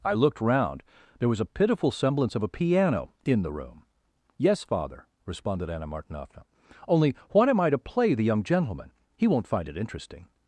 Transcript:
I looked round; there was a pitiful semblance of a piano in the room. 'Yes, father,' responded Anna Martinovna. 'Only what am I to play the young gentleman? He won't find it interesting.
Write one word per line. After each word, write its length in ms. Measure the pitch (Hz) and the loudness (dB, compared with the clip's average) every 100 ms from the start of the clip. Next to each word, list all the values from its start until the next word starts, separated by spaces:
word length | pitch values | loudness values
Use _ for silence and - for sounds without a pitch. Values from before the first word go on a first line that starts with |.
I 100 | 95 | -2
looked 280 | 107 147 - | 2 2 2
round; 400 | 113 131 90 69 _ - - _ | 0 2 0 -4 _ -20 -20 _
there 100 | 120 | 0
was 100 | 107 | 0
a 60 | |
pitiful 460 | 110 - 214 233 147 | -4 0 0 2 0
semblance 440 | - 135 143 127 | 0 0 0 0
of 60 | 120 | -2
a 60 | 104 | -4
piano 640 | - 170 180 190 101 64 _ | -2 0 2 2 0 -4 _
in 180 | - 117 | 0 0
the 80 | 82 | 0
room. 320 | 73 62 78 _ _ _ _ _ - | -6 -10 -18 _ _ _ _ _ 0
'Yes, 260 | 156 208 | 2 2
father,' 420 | - 95 73 - - _ - | -2 -4 -4 -10 -20 _ -12
responded 420 | 87 107 95 80 | -8 -4 -4 -4
Anna 160 | 82 | -6
Martinovna. 580 | 78 76 - 76 69 - - _ _ - - | -8 -10 -10 -12 -12 -18 -20 _ _ -20 0
'Only 280 | 165 151 - - | 2 2 0 0
what 180 | 196 254 | 2 4
am 120 | 226 | 2
I 100 | 170 | 2
to 80 | 139 | 0
play 380 | - - 233 | -2 0 0
the 80 | 120 | 2
young 200 | 110 107 | 2 0
gentleman? 480 | 98 180 139 85 - _ _ _ | 0 0 0 -6 -12 _ _ _
He 100 | 226 | 2
won't 200 | 135 - | 2 0
find 200 | 104 78 | -4 -4
it 100 | 76 | -6
interesting. 520 | 110 80 - 73 85 _ | -8 -8 -14 -20 -20 _